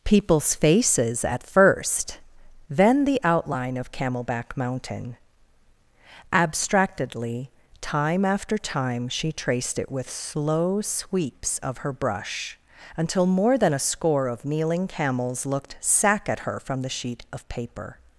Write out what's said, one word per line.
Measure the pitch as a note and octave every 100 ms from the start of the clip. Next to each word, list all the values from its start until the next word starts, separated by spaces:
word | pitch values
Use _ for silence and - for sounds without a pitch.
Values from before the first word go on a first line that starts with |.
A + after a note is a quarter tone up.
People's | - G#3 G3+ D#3+ -
faces | - D#3 F#3+ B3 - A#2 A#2+
at | - B2
first, | - F#3+ F#3+ - - - - - - - - - -
then | C#3+ G#3 C#4
the | C#4 C4+
outline | E3+ E3+ D3 C3 B2+ B2+
of | B2
Camelback | - C3+ B2 B2 A#2+ A#2 -
Mountain. | B2 B2+ - G#2 G2+ A#2 _ _ _ _ _ _ _ _ - - -
Abstractedly, | F#3+ E3 - - G3+ F#3+ - B2+ A#2 A#2 A#2+ C3+ _ _ -
time | - D3 D3+ F3+
after | G3 G3 - G#3+
time, | - C#3+ B2+ A#2+ B2
she | - D#3+
traced | - - B2 - -
it | -
with | C3 B2+
slow | - - D#3 D3 D#3 F3 G3+
sweeps | - - - F#3+ C#3 - - -
of | C3+ B2
her | D3
brush | C3 C3 F#2+ - - - - _ - - -
until | E3 G3 F3+
more | F#3 G#3+ C4
than | F#3+
a | C#3
score | - - E3 C#3+ C3
of | A#2
kneeling | C#3+ D3+ D#3+ E3+ F#3
camels | - C#3+ B2+ B2 B2+ C#3
looked | C#3 - -
sack | - - G3+ G#3 -
at | A2
her | - G2+
from | - C3
the | C3
sheet | - B2 A#2+ -
of | - -
paper. | - A#2+ - G2+ - -